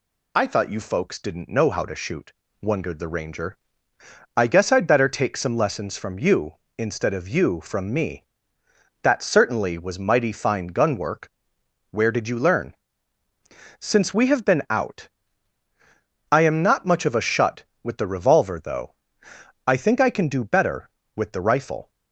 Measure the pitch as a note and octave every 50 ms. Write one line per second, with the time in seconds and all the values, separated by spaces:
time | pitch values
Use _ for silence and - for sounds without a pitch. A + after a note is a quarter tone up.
0 | _ _ _ _ _ _ _ C3 C#3 C3+ - B2 G#2+ - G2+ A2 - - A2 F2+
1 | F2+ - - - - G#2 E2 E2+ E2 - F#2+ B2+ D#3+ C#3+ F#2 F2+ D#2+ - D#2+ -
2 | - - F2 D2 - - _ _ _ _ _ _ - G#2 G#2+ G2 F2+ F#2 E2+ D#2
3 | F2 D#2+ D#2+ E2 D#2 D#2 D#2+ - E2 - - _ _ _ _ _ _ _ _ _
4 | - - - - - _ _ A#2+ A#2+ A#2 A2+ F#3 G3+ - C4 C4 G3 D#3 D#3 C3+
5 | C3+ C3 - - C3+ A#2 - - - B2+ A#2 A#2 G#2+ G2+ - - G2+ G2 - -
6 | - G2 F#2 F#2+ C3 F#3+ F#3+ G#2 D2+ D#2 - _ _ _ _ - A2+ G#2+ - -
7 | - A2 F#2+ F#2 F2+ F#2 A#2+ F3 F#3 A#2+ F2 E2+ - - - G2+ F#2 G2 A#2 D#3+
8 | D3+ E2 C#2+ - _ _ _ _ _ _ _ _ _ _ _ _ _ _ _ _
9 | - C3 A#2+ - - - - G#3 A#3 - B2+ A2+ G2+ F2+ E2+ E2+ E2+ F2+ F2 F2+
10 | G2 G2 A#2 B2+ A#2+ A2+ G#2 - - A2+ G#2 G2 F2+ F2 F2 - C#3+ D#3+ C3+ F#2+
11 | D#2+ D2 G#2+ - - _ _ _ _ _ _ _ _ _ _ _ _ _ - G#2
12 | A2 A2+ A2+ A#2+ G#2+ A2+ B2 A#2 C3 E3+ F3+ A2+ C#2 C2 - _ _ _ _ _
13 | _ _ _ _ _ _ _ _ _ _ _ - - - - _ - - - G#3
14 | F#3 - - G#3+ B3+ B3+ D4 B3+ G#3 - F#3 C#3+ - _ A2 G#2+ C#2 - - -
15 | - - _ _ _ _ _ _ _ _ _ _ _ _ _ _ _ _ _ _
16 | _ _ _ _ _ _ - D#3 E3 D#3+ D#3 D#3+ E3 G3+ C4 - - F#3 F3 E3+
17 | - D3 A#2 A2+ - - - - B2 E2+ - - _ _ _ _ - A#2+ A2+ -
18 | A2+ F#2 F#2+ F2+ F2+ B2+ D3+ D#3+ A2+ F#2+ F2+ D#2+ _ D2+ C2+ B1 A#1+ - _ _
19 | _ _ _ _ _ - - - - - _ _ _ - C3 C3 - G#3 B3 B3
20 | C4 B3+ - - F3+ C#3+ C#3 C3 A#2 - - F#3+ E3 F#2+ C#2 C2 - _ _ _
21 | _ _ _ G#2 G#2+ - - F#2 F2+ G#2+ A#2+ C#3 C3 - C2+ G#1+ - _ _ _
22 | _ _